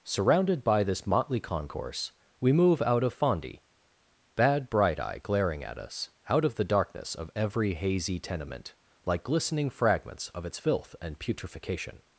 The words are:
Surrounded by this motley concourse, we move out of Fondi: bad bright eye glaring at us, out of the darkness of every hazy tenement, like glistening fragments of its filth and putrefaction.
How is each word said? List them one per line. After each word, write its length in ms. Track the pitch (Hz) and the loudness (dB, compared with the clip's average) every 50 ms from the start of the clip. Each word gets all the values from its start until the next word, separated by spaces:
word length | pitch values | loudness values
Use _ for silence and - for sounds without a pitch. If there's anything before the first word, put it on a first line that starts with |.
| _ | _
Surrounded 600 | - - - 95 110 151 185 190 180 185 135 - | -4 -2 2 4 4 4 4 4 2 0 0 2
by 200 | 113 107 107 101 | 2 4 4 4
this 220 | 95 95 - - | 2 0 -2 0
motley 340 | 101 87 117 - - 131 113 | 2 2 2 2 0 -2 -4
concourse, 720 | - - 90 78 73 71 - - 62 - - - - - _ _ _ _ _ _ | -2 -2 -4 -4 -4 -6 -8 -8 -8 -6 -8 -8 -10 -10 _ _ _ _ _ _
we 120 | 127 127 | 2 4
move 300 | 139 160 175 180 170 147 | 6 6 6 6 4 4
out 220 | - 117 120 117 123 | 2 2 2 2 2
of 100 | 123 - | 0 0
Fondi: 460 | - 147 139 104 82 69 62 - - _ _ _ _ _ _ _ _ _ _ _ _ _ _ _ | 0 2 2 2 0 -4 -8 -14 -14 _ _ _ _ _ _ _ _ _ _ _ _ _ _ _
bad 320 | - 117 139 143 147 131 | 2 4 4 4 0 -2
bright 320 | - - 107 101 90 78 73 | 0 4 4 4 4 2 -2
eye 200 | 57 52 50 - | -6 -6 -8 -10
glaring 420 | - - 101 101 98 87 78 73 - | -4 -2 0 2 2 0 -2 -4 -8
at 140 | 52 58 | -8 -8
us, 320 | 57 - - - - - - _ _ _ | -10 -12 -12 -10 -12 -12 -12 _ _ _
out 160 | - 123 156 156 | 0 0 2 2
of 120 | 147 113 | 0 -2
the 80 | - 104 | -2 -2
darkness 500 | 90 104 101 90 - - - - - - | 2 2 2 2 0 -6 -12 -10 -10 -8
of 160 | - 82 80 _ | -10 -10 -8 _
every 400 | - 110 104 - 117 110 101 87 | -2 -2 -2 0 0 0 0 0
hazy 440 | 78 98 95 95 95 87 - 92 87 | 0 0 0 0 0 -2 -2 -4 -4
tenement, 540 | - - 92 82 73 67 64 60 - - - _ _ _ _ _ _ | -4 -6 -6 -6 -6 -8 -10 -12 -12 -16 -20 _ _ _ _ _ _
like 180 | 92 87 85 _ | -2 -2 -2 _
glistening 460 | - 147 165 - - 160 151 147 135 | -2 -2 -2 0 -2 -2 -2 -2 -4
fragments 600 | - - 120 110 98 85 - - - - - - | -2 2 4 4 4 2 0 -10 -14 -12 -14 -12
of 140 | - 90 85 | -10 -8 -8
its 140 | 87 - | -8 -10
filth 400 | - - 156 135 - - - - - | -4 -2 0 0 0 -4 -10 -16 -10
and 160 | - 85 78 | -10 -10 -10
putrefaction. 800 | - - - - - - - - 80 - - 92 80 - - 53 - _ _ _ | -6 -6 -6 -6 -6 -6 -12 -12 -10 -6 -6 -6 -6 -6 -12 -14 -18 _ _ _